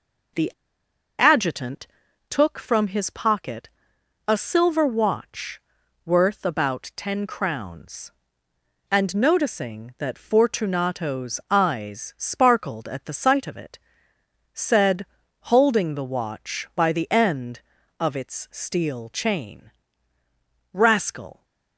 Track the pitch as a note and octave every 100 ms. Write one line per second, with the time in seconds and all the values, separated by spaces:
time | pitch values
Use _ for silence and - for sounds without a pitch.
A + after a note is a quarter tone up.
0 | _ _ _ - D#3 _ _ _ _ _
1 | _ - C4 D4 F3+ - B2 C#3 - _
2 | _ _ _ - D4+ - - A3 G#3 G3+
3 | F#3+ - A3+ G#3 - A2+ - _ _ _
4 | _ _ - A3 - E4+ F4 D#4 D4 A3
5 | G#3+ A2+ - - - - _ _ _ _
6 | - F3 F#3+ G#3 F3+ E3 C#3 C3 - -
7 | G3+ G3+ G3+ - F3+ C#3+ F#2+ E2 - -
8 | - _ _ _ _ _ _ _ _ G3
9 | G3 G3 C4 F4+ D4+ - B2 A2 A2+ -
10 | C#3+ - - A3 A#3 - G#3 F3+ F3 F3+
11 | D#3+ C3 B2 - _ G3+ F#3 A#2+ G#2 G#2
12 | - _ - - B3+ A#3 - A2+ - C3+
13 | - B3 C4 C#4 F#3 A#2 - - _ _
14 | _ _ _ _ _ - - A3 G3 F3+
15 | G3 _ _ _ - A#3+ C#4+ A3+ E3+ C#3+
16 | C3 C3 A2 G#2+ - - - - E3 E3
17 | E3 A3+ A3 C#3 B2 A#2+ _ _ _ _
18 | D#3+ C3+ B2+ - - - - F3 D#3 B2
19 | A2+ - A3+ F#3 G#2+ - A2 _ _ _
20 | _ _ _ _ _ _ _ F3+ A3+ G#3+
21 | - - F#2+ - _ _ _